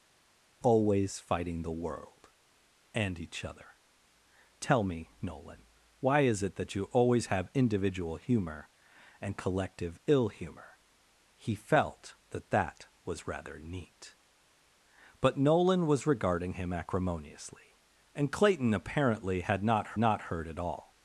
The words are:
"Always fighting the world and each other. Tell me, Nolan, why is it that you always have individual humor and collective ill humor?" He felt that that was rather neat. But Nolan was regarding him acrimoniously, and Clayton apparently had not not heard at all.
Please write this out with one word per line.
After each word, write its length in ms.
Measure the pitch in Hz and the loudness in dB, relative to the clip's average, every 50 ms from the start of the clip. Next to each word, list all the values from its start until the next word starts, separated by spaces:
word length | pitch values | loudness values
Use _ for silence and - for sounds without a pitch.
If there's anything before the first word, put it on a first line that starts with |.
| _ _ _ _ _ _ _ _ _ _ _ _ | _ _ _ _ _ _ _ _ _ _ _ _
"Always 560 | - 127 113 110 107 104 101 98 98 95 - - | 4 6 6 6 6 4 4 4 2 0 -4 -10
fighting 440 | - - 92 87 87 87 85 82 | -4 -4 -2 -2 -2 -4 -4 -6
the 100 | 82 85 | -4 -6
world 580 | 82 82 85 80 78 - - - - _ - - _ _ _ _ _ _ _ _ _ _ _ _ - | -6 -4 -6 -6 -6 -8 -12 -16 -20 _ -20 -20 _ _ _ _ _ _ _ _ _ _ _ _ -2
and 240 | 117 104 98 90 82 | -2 -2 -2 -2 -6
each 260 | 82 - - - - | -10 -12 -10 -12 -10
other. 340 | 80 - - - - - _ _ _ _ _ _ _ _ _ _ _ _ _ _ _ _ _ | -12 -12 -14 -20 -20 -20 _ _ _ _ _ _ _ _ _ _ _ _ _ _ _ _ _
Tell 240 | - - 147 120 101 | 0 2 2 2 2
me, 260 | 95 85 82 82 - - _ | 0 -2 -6 -10 -12 -12 _
Nolan, 460 | - 87 78 71 76 80 80 - - _ _ _ _ _ _ _ | -10 -8 -8 -12 -16 -18 -20 -20 -20 _ _ _ _ _ _ _
why 220 | - 127 139 147 | 0 2 4 4
is 220 | 139 123 110 92 | 4 4 2 2
it 120 | 101 92 - | -2 -4 -4
that 220 | - 90 - - | -6 -8 -4 -4
you 80 | 98 98 | -6 -6
always 420 | - - 127 123 123 123 120 - | 0 2 4 4 6 4 2 2
have 240 | - 104 95 92 - | 0 -2 -2 -2 -2
individual 640 | _ 143 127 117 107 98 95 98 92 92 87 82 80 | _ 2 2 2 2 2 0 0 -2 -2 -6 -6 -6
humor 540 | 76 - - 123 110 90 80 78 76 - _ _ _ _ _ _ - - - - _ | -8 0 0 2 2 2 -2 -8 -12 -14 _ _ _ _ _ _ -20 -20 -20 -14 _
and 160 | 98 101 98 | -8 -6 -6
collective 640 | - - 98 92 95 95 - _ - 90 85 82 - _ | -4 -4 -2 0 0 -2 -4 _ -8 -8 -8 -8 -6 _
ill 220 | - 147 135 120 101 | 4 4 4 4 0
humor?" 500 | - - 90 80 - - - - - _ _ _ _ _ _ _ _ _ _ _ _ | -2 -8 -12 -12 -12 -16 -20 -20 -20 _ _ _ _ _ _ _ _ _ _ _ _
He 220 | _ - 117 107 | _ -6 -6 -6
felt 580 | - - - 156 143 107 73 - _ - - - _ _ _ | -6 -2 2 2 2 2 0 -6 _ -20 -20 -20 _ _ _
that 200 | - - - _ | -12 -12 -6 _
that 360 | - 104 90 71 - - - _ _ _ _ | 0 0 0 0 -6 -16 -20 _ _ _ _
was 220 | - 85 76 - | -8 -8 -8 -8
rather 320 | - 76 71 - - 71 76 | -10 -10 -10 -10 -14 -16 -14
neat. 560 | 78 82 90 92 78 _ _ _ - - - _ _ _ _ _ _ _ _ _ _ _ _ _ _ _ _ - - - _ _ | -12 -10 -10 -10 -12 _ _ _ -20 -20 -20 _ _ _ _ _ _ _ _ _ _ _ _ _ _ _ _ -20 -20 -20 _ _
But 160 | - 131 127 | 0 0 2
Nolan 520 | 143 135 143 160 175 180 185 185 180 170 151 | 4 4 4 6 6 4 4 4 2 4 2
was 180 | 147 135 - | 2 2 2
regarding 460 | 151 143 107 - 92 87 85 90 90 | 0 0 2 2 0 0 0 -2 -6
him 200 | 90 98 90 87 | -6 -6 -4 -4
acrimoniously, 1080 | 90 85 80 - - 92 92 90 87 82 76 76 76 - - - - - - _ _ _ _ _ _ _ _ _ _ | -4 -4 -4 -4 -2 -2 0 -2 -2 -4 -8 -14 -18 -18 -18 -18 -18 -20 -20 _ _ _ _ _ _ _ _ _ _
and 160 | 147 143 139 | -4 -4 -4
Clayton 420 | - - 208 208 190 143 127 117 | 0 2 4 4 4 2 2 0
apparently 680 | 107 - - - - 151 143 123 110 104 - 95 92 92 | 0 0 -2 -2 -2 2 2 2 2 0 -2 -2 -2 -2
had 240 | 85 - 101 95 98 | 0 0 -2 0 2
not 340 | 113 117 107 98 - - 104 | 2 2 2 0 -2 -2 2
not 340 | 113 113 107 98 - - | 2 2 2 0 -4 -6
heard 160 | 92 85 80 82 | -6 -6 -6 -8
at 100 | 78 80 | -8 -6
all. 360 | 87 85 73 - - _ _ _ | -6 -6 -6 -8 -12 _ _ _